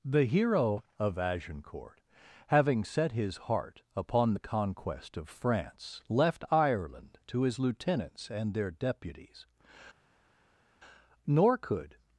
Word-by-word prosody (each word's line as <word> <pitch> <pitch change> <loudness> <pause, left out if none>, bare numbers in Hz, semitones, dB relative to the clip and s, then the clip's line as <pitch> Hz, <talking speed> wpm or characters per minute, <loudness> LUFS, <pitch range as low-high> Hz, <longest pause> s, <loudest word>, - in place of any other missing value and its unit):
The 145 0 +4
hero 135 - +3
of 105 -4 -1
Agincourt 85 -5 -6 0.5
having 145 -6 +5
set 155 - -1
his 105 -6 -3
heart - - -4
upon 120 -2 +2
the 100 - -1
conquest 105 -2 -5
of 80 -1 -9
France, 110 +2 -4
left 155 +9 +2
Ireland 125 - +1
to 125 - -2
his 130 -3 +1
lieutenants 125 -4 -2
and 105 0 -4
their 105 -2 -2
deputies. 120 +8 -7 1.8
Nor 205 +13 +6
could - - -6
115 Hz, 115 wpm, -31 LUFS, 100-145 Hz, 1.8 s, Nor